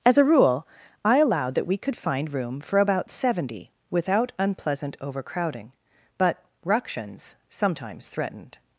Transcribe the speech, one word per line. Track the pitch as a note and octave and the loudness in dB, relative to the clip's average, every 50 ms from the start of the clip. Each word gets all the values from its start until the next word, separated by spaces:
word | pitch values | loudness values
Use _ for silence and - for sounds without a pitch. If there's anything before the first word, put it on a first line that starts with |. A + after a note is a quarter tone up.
| _ | _
As | B3+ A#3 | 6 6
a | C#4+ C#4 | 6 6
rule, | C#4 D#4+ C#4+ F#3 C3 B2 C#3+ - _ - - - - _ _ - | 6 6 6 6 6 4 0 -4 _ -20 -20 -20 -20 _ _ 2
I | G#3 B3 C#4+ | 4 4 6
allowed | D#4 C4 F#3 D3+ B2+ B2+ B2+ | 4 4 2 2 0 0 -2
that | B2+ F#2+ | -2 0
we | - F#3+ | 0 -4
could | G3+ - - B3 | -2 -2 -6 -6
find | - - E3+ C#3 C3+ D3 D3+ C#3 | -4 -4 -2 -2 -2 -2 -4 -4
room | C3+ B2 A#2+ B2+ C#3+ | -4 -4 -4 -6 -8
for | - - - G3 | -6 0 2 2
about | G3+ G3 F#3+ F#3 - - | 4 4 2 -2 -2 -4
seventy | - - - B3+ A3+ F#3 D3 A#2+ A#2 F#2+ - _ _ _ _ _ | -6 -2 -2 0 0 0 -4 -4 -8 -10 -14 _ _ _ _ _
without | F3 F3 D#3+ - F#3+ G#3+ A#3 - _ | -2 -2 0 2 0 0 0 -2 _
unpleasant | - G3 G3+ F#3+ - - D#3 C#3+ C#3 D3+ C#3 - _ | -2 -2 -2 -2 -2 -2 -4 -2 -2 -4 -8 -8 _
overcrowding, | C3+ C#3+ C3 C3+ B2+ - - F3+ F3 D#3+ C3+ A#2 G#2 A#2+ _ _ _ _ _ _ _ _ _ | -10 -8 -8 -8 -10 -8 -6 -4 -4 -4 -4 -8 -12 -16 _ _ _ _ _ _ _ _ _
but" | _ F#3 F3+ - _ _ _ _ _ _ | _ 0 0 0 _ _ _ _ _ _
ructions" | E3+ G3+ B3 - - - - G#2+ G2+ G2+ - - - - _ _ _ | 0 0 0 -2 -6 -8 -8 -8 -8 -8 -8 -8 -8 -8 _ _ _
sometimes | - - G#3 G3 E3 - C3 A2 G2+ - - | -4 -2 0 0 -2 -4 -8 -12 -12 -12 -12
threatened. | - - - C#3+ A#2 A2 G#2+ F2 C3 - _ _ _ _ | -8 -6 -6 -6 -6 -8 -12 -16 -18 -20 _ _ _ _